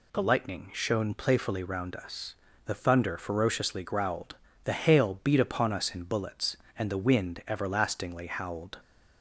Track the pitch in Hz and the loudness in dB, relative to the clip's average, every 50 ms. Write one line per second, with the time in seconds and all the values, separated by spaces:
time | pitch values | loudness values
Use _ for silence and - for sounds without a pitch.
0 | _ _ - 220 196 190 123 - - - 92 80 90 98 - - - - 117 110 | _ _ -4 0 2 4 2 2 0 -6 -12 -12 -12 -12 -8 -8 -2 0 2 2
1 | 110 107 104 - - - 131 117 - - 98 92 92 87 92 90 90 90 - - | 2 0 -4 -2 2 2 2 2 2 -2 -4 -4 -4 -6 -6 -6 -6 -8 -10 -12
2 | - - - - - - - _ _ _ - _ _ - 107 - - 131 127 131 | -14 -14 -14 -12 -12 -14 -16 _ _ _ -20 _ _ -8 -8 0 4 6 6 6
3 | 110 98 85 - - - 104 104 110 113 - - - - - 98 90 - 107 101 | 4 2 -2 -6 -4 -2 0 2 2 2 2 0 -4 -4 -4 -6 -6 -4 -2 -2
4 | 101 92 85 85 - - - _ _ _ _ _ - - 101 - - 156 160 147 | -2 -2 -4 -6 -8 -14 -18 _ _ _ _ _ -6 -6 -6 0 6 6 8 8
5 | 120 98 92 - _ 139 147 131 120 - - - 120 113 104 92 - - - 90 | 6 4 -2 -2 _ 2 4 4 4 2 2 0 0 0 0 -2 -4 -4 -6 -8
6 | 87 90 113 104 92 - - - - - - _ - - _ - 117 101 98 95 | -4 -2 -2 -2 -2 -6 -8 -6 -6 -6 -6 _ -20 -20 _ -4 -4 -2 -2 0
7 | 98 127 135 110 95 87 85 - - - 110 98 101 95 95 104 107 - - - | 4 4 4 4 2 -2 -6 -8 -6 -6 -4 -4 -2 -2 0 0 0 0 0 -6
8 | 95 87 87 85 87 85 - - 98 90 87 82 82 98 - - _ _ _ _ | -6 -8 -8 -10 -10 -8 -6 -6 -6 -6 -6 -8 -10 -12 -16 -18 _ _ _ _
9 | _ _ _ _ | _ _ _ _